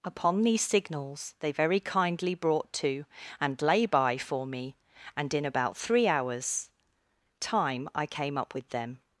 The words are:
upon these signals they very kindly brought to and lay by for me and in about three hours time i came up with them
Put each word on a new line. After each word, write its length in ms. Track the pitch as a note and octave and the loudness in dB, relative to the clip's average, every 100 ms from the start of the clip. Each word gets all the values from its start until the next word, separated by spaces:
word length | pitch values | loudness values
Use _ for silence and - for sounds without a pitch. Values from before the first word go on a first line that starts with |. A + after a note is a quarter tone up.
upon 380 | F#3 - F3 F#3+ | -10 0 2 4
these 220 | A3+ A3+ | 4 2
signals 720 | - G3+ - D3+ C#3 C#3+ - _ | 4 2 2 -8 -8 -10 -14 _
they 100 | D3+ | -4
very 280 | C#3+ D#3+ G3 | 2 2 2
kindly 540 | - F#3+ F3 E3+ F3+ | 2 2 2 0 -2
brought 400 | F3+ D#3+ D#3 - | 0 0 0 -2
to 320 | - D3 C3+ D3 - - - | -2 -2 -2 -8 -16 -18 -4
and 220 | C#3+ C3 | -2 2
lay 240 | D3+ G3 | 2 4
by 320 | A#3 C#3+ C3 B2+ | 4 4 4 0
for 300 | - C3+ C3 | -4 -6 -4
me 280 | C3 B2+ - _ - - | -8 -10 -14 _ -20 -10
and 160 | - C#3+ | -6 -2
in 140 | D3 | 0
about 320 | D3 C3 B2 - | 0 0 0 -2
three 300 | - A#3+ A3 | 0 4 4
hours 640 | D3+ B2+ B2 - - - _ _ _ _ _ _ _ | 2 0 -4 -4 -6 -8 _ _ _ _ _ _ _
time 480 | - A3 D3+ B2+ D3 | 0 2 2 -2 -4
i 140 | - D3+ | -4 -4
came 280 | - C#3+ | -2 -2
up 200 | C#3+ - | -2 -4
with 140 | C3+ - | -8 -6
them 320 | B2 A#2 B2+ _ _ | -6 -6 -10 _ _